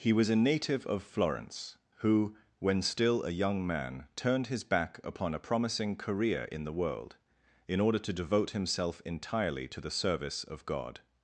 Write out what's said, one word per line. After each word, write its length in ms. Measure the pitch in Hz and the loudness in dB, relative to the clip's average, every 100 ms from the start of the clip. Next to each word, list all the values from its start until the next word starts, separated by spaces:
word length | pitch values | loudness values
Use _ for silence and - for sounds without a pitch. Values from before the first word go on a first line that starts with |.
He 80 | 117 | 4
was 180 | 110 110 | 4 6
a 40 | |
native 480 | 110 123 156 - 135 - | 4 4 2 0 -2 0
of 160 | 101 | -4
Florence, 720 | - - 87 60 58 - - - _ _ | -2 0 2 0 -8 -12 -14 -16 _ _
who 380 | 110 107 107 - _ _ | 4 6 4 -4 _ _
when 240 | 98 95 | 2 2
still 420 | 92 - 117 120 | 0 2 4 4
a 60 | 85 | 0
young 380 | 87 98 101 90 | 0 0 2 0
man 400 | 80 64 65 71 | -2 -4 -8 -12
turned 320 | - 127 131 117 | -4 0 0 0
his 160 | 117 | -6
back 360 | - 90 82 - | 0 0 0 -6
upon 320 | - - 90 | -10 -4 -4
a 40 | 78 | -4
promising 600 | - 117 117 - 107 98 | -2 0 0 -2 -4 -4
career 460 | - 101 113 78 58 | -4 0 0 0 -4
in 180 | 78 | -6
the 140 | 76 82 | -6 -2
world 400 | 82 57 57 - _ _ _ _ - | -2 -4 -10 -18 _ _ _ _ -2
in 140 | 92 | 2
order 160 | 107 110 | 4 2
to 160 | - | 0
devote 380 | 90 82 104 90 | -4 2 2 2
himself 500 | 107 92 - 87 82 | -2 -2 0 -2 -4
entirely 640 | - 82 - 113 92 67 65 | -8 -8 -4 -2 0 -2 -8
to 140 | - | -8
the 80 | 78 | -6
service 540 | - 98 82 71 - | -2 0 0 -2 -8
of 200 | - 76 | -10 -12
God. 380 | - 73 62 62 _ _ | -4 -4 -4 -12 _ _